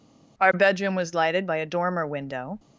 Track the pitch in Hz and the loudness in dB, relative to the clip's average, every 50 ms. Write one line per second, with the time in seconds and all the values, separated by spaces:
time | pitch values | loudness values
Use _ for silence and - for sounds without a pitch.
0 | _ _ _ _ _ _ _ _ 190 190 185 180 196 196 196 180 202 196 190 185 | _ _ _ _ _ _ _ _ 4 4 6 6 4 4 4 2 -2 -2 -2 -2
1 | 180 165 170 170 160 160 165 185 196 180 160 156 160 156 165 175 175 180 180 175 | -4 -2 0 0 2 2 2 0 0 0 -2 -4 -4 -4 -4 -2 -2 -2 -2 -2
2 | 160 147 147 143 139 139 135 127 127 139 196 214 _ _ _ | -4 -4 -4 -6 -8 -8 -8 -8 -8 -8 -12 -14 _ _ _